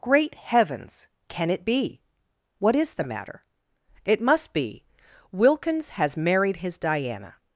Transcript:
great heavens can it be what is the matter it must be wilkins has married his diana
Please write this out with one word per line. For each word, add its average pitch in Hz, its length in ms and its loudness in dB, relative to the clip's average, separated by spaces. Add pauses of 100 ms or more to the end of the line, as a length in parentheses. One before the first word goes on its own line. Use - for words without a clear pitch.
great 294 320 4
heavens 151 720 0 (200)
can 165 240 -2
it 180 120 -4
be 233 380 -2 (560)
what 220 180 2
is 302 200 0
the - 80 -4
matter 110 400 -8 (600)
it 214 160 2
must 277 320 2
be 123 320 -4 (480)
wilkins 302 600 2
has 147 260 -2
married 185 380 2
his 170 240 -8
diana 123 560 -4 (200)